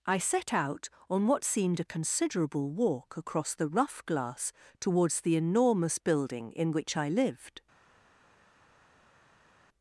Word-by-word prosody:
I 185 +1 +2
set 370 - 0
out - - -1 0.2
on 195 +3 +2
what 285 +2 +3
seemed 180 -5 +1
a 170 - -3
considerable 160 - -1
walk 160 - -1
across 160 -1 -3
the 160 - -2
rough 250 - 0
glass 125 -7 -2 0.3
towards 175 -5 +2
the 170 -1 +2
enormous 175 +1 +3
building 130 -8 -1
in 165 0 0
which 155 0 -2
I 150 -1 0
lived. 255 - -1
165 Hz, 130 wpm, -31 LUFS, 155-195 Hz, 0.3 s, what